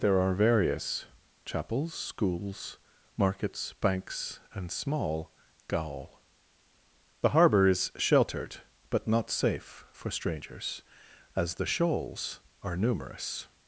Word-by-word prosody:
There 95 -2 +5
are 95 0 +3
various, 105 +2 +3 0.4
chapels, 145 +8 -2
schools, 95 0 -3 0.4
markets, 95 0 0
banks, 95 -1 -1
and 90 -3 -7
small 80 - -2 0.4
gaol. 70 -4 -5 1.0
The - - +5
harbour 100 -2 +7
is 95 -1 +3
sheltered, - - +3 0.3
but - - 0
not 115 0 +2
safe - - -1
for - - -7
strangers, 80 -3 -4 0.5
as 85 0 0
the - - -2
shoals 170 -2 0 0.2
are 85 - -3
numerous. 115 +4 -2
95 Hz, 105 wpm, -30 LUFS, 90-110 Hz, 1.0 s, harbour